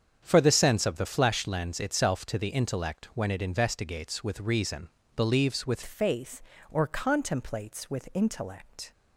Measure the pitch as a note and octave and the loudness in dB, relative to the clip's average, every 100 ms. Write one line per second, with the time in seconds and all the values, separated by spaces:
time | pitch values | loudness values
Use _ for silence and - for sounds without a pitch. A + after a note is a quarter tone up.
0 | _ _ - F3 D3 - D3+ A2 G#2+ F2 | _ _ 4 6 8 6 4 4 0 -2
1 | F#2 - B2 - - F2+ F2 - G#2 - | -4 2 2 2 -4 -4 -4 -4 -4 2
2 | G#2 F#2 - G#2+ G2+ C3+ A#2+ F#2+ E2 - | 2 0 -4 -4 -2 -2 0 -2 -4 -6
3 | - - G#2 F#2+ F#2+ F2+ A#2 - D#2+ E2 | -10 -4 -2 0 -2 0 0 -2 -6 -8
4 | D#2 - A2 F#2+ G#2 A#2 F#2+ C#2+ - _ | -8 -6 -6 -4 0 0 0 -6 -12 _
5 | _ - A2+ B2+ C#3 - - A#2 - - | _ -2 2 4 2 0 -4 -4 -6 -2
6 | G#3 A#2+ - - - - - D#3 D3+ - | -2 -2 -6 -16 -18 -20 -4 -2 0 0
7 | B3+ D4 C4 C#3 - A2 G#2 - - C3+ | 2 2 0 -4 -4 -8 -8 -12 -8 -8
8 | - F#3+ A3 - F#2 F#2+ - - - _ | -4 0 0 0 -10 -10 -18 -16 -16 _
9 | _ | _